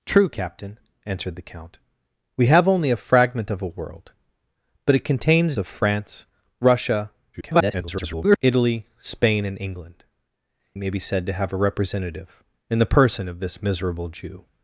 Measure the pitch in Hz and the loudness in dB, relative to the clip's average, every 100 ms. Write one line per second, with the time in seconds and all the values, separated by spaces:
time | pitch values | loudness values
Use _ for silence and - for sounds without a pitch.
0 | - 202 196 - 90 - 101 107 _ _ | 2 2 2 -2 -8 -8 -14 -14 _ _
1 | 107 95 92 87 - 85 85 - _ _ | -6 -6 -6 -8 -14 -16 -16 -20 _ _
2 | _ _ _ - 123 160 180 185 143 120 | _ _ _ 0 6 6 6 2 2 0
3 | - 127 123 120 107 95 92 87 80 87 | 4 4 4 0 -4 -4 -4 -6 -10 -12
4 | - _ _ _ _ _ _ _ - 131 | -20 _ _ _ _ _ _ _ 2 2
5 | - 135 - 165 170 127 95 - 104 104 | 2 0 4 4 4 -2 -6 0 0 0
6 | 101 - - _ _ _ 123 123 - 107 | -4 -18 -20 _ _ _ 2 4 0 -2
7 | 104 _ _ - - 170 104 98 85 90 | -4 _ _ -18 0 2 2 -2 -6 -6
8 | 90 82 131 202 131 123 120 117 - _ | -6 -2 0 2 2 2 0 -2 -8 _
9 | - - 110 107 101 98 98 90 82 - | -12 0 0 2 -2 -6 -8 -8 -14 -20
10 | _ _ _ _ _ _ _ 98 98 95 | _ _ _ _ _ _ _ -8 -4 -4
11 | - 95 92 92 95 95 101 - 98 101 | -4 -4 -4 -4 -4 0 0 0 -4 -4
12 | 90 82 - _ _ _ _ 113 113 - | -6 -10 -16 _ _ _ _ -2 4 4
13 | 127 - 92 87 90 - 101 90 90 87 | 4 2 -8 -6 -8 -4 -4 -2 -4 -4
14 | 85 80 90 92 _ _ | -8 -10 -14 -14 _ _